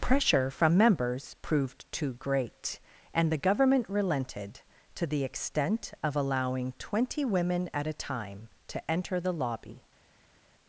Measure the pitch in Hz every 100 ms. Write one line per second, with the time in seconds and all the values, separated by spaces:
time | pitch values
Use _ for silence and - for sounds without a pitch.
0 | - 277 - 143 131 - 160 175 226 170
1 | 123 127 - - - 151 135 - - -
2 | 139 120 139 139 120 _ - - - -
3 | - - 165 151 185 208 262 269 220 202
4 | 196 143 131 - 101 - _ _ _ -
5 | 160 147 131 - - - 143 220 - -
6 | 151 143 139 131 127 131 127 - - 208
7 | 254 - 269 190 175 180 180 147 147 151
8 | - 127 101 98 113 _ - - - 165
9 | 180 180 175 170 123 113 117 117 _ _
10 | _ _ _ _ _ _